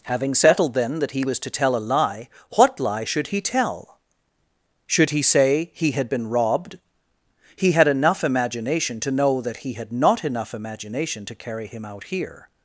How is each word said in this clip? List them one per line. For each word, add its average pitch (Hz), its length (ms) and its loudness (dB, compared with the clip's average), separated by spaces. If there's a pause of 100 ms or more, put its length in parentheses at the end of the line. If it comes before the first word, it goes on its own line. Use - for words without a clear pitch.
Having 131 320 -2
settled 156 380 4
then 127 260 0
that 143 120 -2
he 135 120 -2
was 131 200 -2
to 120 100 -8
tell 131 240 2
a 117 40 -2
lie, 113 500 -2 (260)
what 262 240 6
lie 110 260 -2
should 147 240 -4
he 202 120 -2
tell? 175 580 -4 (880)
Should 156 240 2
he 147 120 0
say 143 520 4
he 160 180 0
had 120 200 -2
been 120 180 -2
robbed? 120 500 0 (800)
He 185 160 2
had 151 160 6
enough 147 360 2
imagination 123 760 -2
to 135 120 -4
know 135 300 2
that 113 160 -6
he 127 160 -8
had 107 180 -8
not 147 320 2
enough 120 300 -4
imagination 110 720 -8
to 113 80 -12
carry 110 340 -8
him 110 180 -12
out 101 200 -14
here. 101 440 -8 (160)